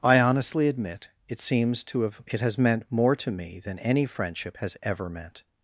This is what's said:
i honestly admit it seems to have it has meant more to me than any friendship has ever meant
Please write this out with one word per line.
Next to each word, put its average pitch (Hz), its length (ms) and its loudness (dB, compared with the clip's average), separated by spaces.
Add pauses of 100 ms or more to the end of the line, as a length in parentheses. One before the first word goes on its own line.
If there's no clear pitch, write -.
i 127 160 8
honestly 131 480 2
admit 110 420 -4 (200)
it 117 100 -6
seems 120 460 0
to 123 160 -2
have 107 240 -4
it 110 160 -4
has 117 160 0
meant 117 320 4
more 120 280 2
to - 120 -6
me 90 300 -8
than 92 200 -8
any 131 260 0
friendship 90 520 -8
has - 240 -6
ever 95 280 -4
meant 82 340 -14 (200)